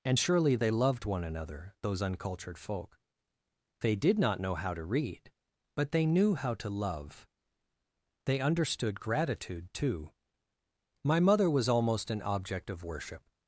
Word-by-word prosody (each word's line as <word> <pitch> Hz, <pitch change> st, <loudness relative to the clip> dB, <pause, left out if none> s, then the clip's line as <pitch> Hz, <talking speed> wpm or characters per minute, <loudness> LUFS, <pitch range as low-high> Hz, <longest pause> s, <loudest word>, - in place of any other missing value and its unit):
And 130 Hz, -1 st, +4 dB
surely 160 Hz, -2 st, +5 dB
they 115 Hz, -2 st, +2 dB
loved 120 Hz, 0 st, +2 dB
one 95 Hz, -4 st, -2 dB
another, 80 Hz, +3 st, -9 dB
those 100 Hz, -2 st, -2 dB
uncultured 90 Hz, -2 st, -5 dB
folk. -, -, -8 dB, 0.8 s
They 110 Hz, -2 st, +2 dB
did 205 Hz, -, +3 dB
not 190 Hz, -, +2 dB
know 95 Hz, -1 st, -2 dB
how 90 Hz, +2 st, -3 dB
to 80 Hz, -1 st, -8 dB
read, -, -, -3 dB, 0.4 s
but 145 Hz, 0 st, -1 dB
they 160 Hz, -1 st, +3 dB
knew 190 Hz, +5 st, +5 dB
how 130 Hz, -6 st, -2 dB
to 110 Hz, -, -7 dB
love. 90 Hz, -8 st, -6 dB, 1.0 s
They 135 Hz, 0 st, +1 dB
understood 140 Hz, -, 0 dB
gratitude 105 Hz, -, -3 dB
too. 85 Hz, -, -3 dB, 0.9 s
My 155 Hz, +4 st, +4 dB
mother 195 Hz, +1 st, +6 dB
was 135 Hz, -5 st, +2 dB
almost 115 Hz, -2 st, +2 dB
an 105 Hz, -2 st, -2 dB
object 95 Hz, -2 st, -4 dB
of 90 Hz, -3 st, -7 dB
worship. 85 Hz, -4 st, -9 dB
110 Hz, 150 wpm, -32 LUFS, 90-140 Hz, 1.0 s, mother